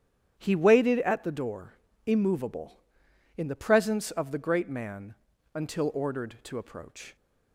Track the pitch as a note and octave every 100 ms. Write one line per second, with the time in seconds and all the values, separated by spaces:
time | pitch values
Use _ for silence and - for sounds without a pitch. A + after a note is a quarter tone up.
0 | _ _ _ _ - F#3 F3+ A3+ A#3+ B3
1 | F#3 G#3+ F3 D3 B2 G2+ F2+ _ _ _
2 | - A3 G3 E3+ B2 E2 D2+ - _ _
3 | _ _ _ - D3+ C#3 - A3 G#3 G#3+
4 | - - C#3 D3 D3+ F3 F#3 B2+ A2 G2
5 | G2 - _ _ _ D#3 D3+ E3+ D3+ C#3
6 | C#3 C3 A#2 A2+ - B2 - - E2 -
7 | - _ _ _ _